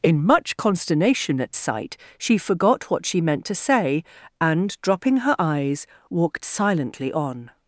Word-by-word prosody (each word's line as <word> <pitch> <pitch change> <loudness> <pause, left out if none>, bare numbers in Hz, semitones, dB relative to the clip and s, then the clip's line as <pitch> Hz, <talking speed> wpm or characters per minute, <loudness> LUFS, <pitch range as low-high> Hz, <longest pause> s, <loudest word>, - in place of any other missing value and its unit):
In 160 -1 +4
much 330 - +4
consternation 180 - +1
at 125 - -5
sight, - - -5 0.2
she 230 -4 +3
forgot 195 +5 +1
what - - -1
she 180 -2 +1
meant 150 -3 -1
to 205 - -3
say, 180 - +1 0.3
and 165 +5 +1
dropping 260 +8 +2
her 285 +3 +2
eyes, 145 -4 -1 0.2
walked 170 -2 -1
silently 150 - -1
on. 130 -6 -5
170 Hz, 150 wpm, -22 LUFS, 150-205 Hz, 0.3 s, In